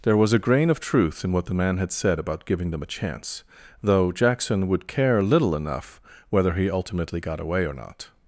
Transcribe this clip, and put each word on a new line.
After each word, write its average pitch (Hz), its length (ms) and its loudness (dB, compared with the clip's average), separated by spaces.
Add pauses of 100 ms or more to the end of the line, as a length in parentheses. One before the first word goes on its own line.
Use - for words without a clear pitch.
There 107 140 4
was 107 160 6
a 117 60 4
grain 143 320 2
of 151 80 0
truth - 440 0
in 92 80 -2
what 90 140 0
the - 80 -6
man 92 240 0
had 92 140 -4
said 87 280 0
about 78 280 -8
giving 87 260 -2
them 78 100 -6
a 73 60 -10
chance, - 560 -10 (400)
though 95 300 4
Jackson 117 560 0
would 92 180 0
care 127 340 2
little 104 360 2
enough 73 440 -8 (280)
whether 92 240 2
he 95 180 0
ultimately 90 480 -4
got 80 220 -6
away, 85 240 -2
or 73 80 -4
not. 58 360 -16 (180)